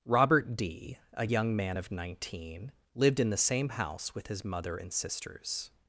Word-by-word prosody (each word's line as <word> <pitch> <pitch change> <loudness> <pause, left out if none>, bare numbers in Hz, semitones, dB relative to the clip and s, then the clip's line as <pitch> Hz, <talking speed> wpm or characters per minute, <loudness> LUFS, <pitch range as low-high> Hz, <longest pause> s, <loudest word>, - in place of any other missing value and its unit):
Robert 135 +1 +6
D, 95 -8 -6 0.2
a 115 - -2
young 110 -1 +1
man 95 -2 -2
of 95 +3 -6
nineteen, 90 +3 -8 0.2
lived 135 +2 +5
in 115 -4 +3
the 100 - -1
same 130 +2 +4
house - - -4
with - - -9
his 105 -2 -7
mother 90 -4 -5
and - - -10
sisters. - - -3
110 Hz, 175 wpm, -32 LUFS, 95-125 Hz, 0.2 s, Robert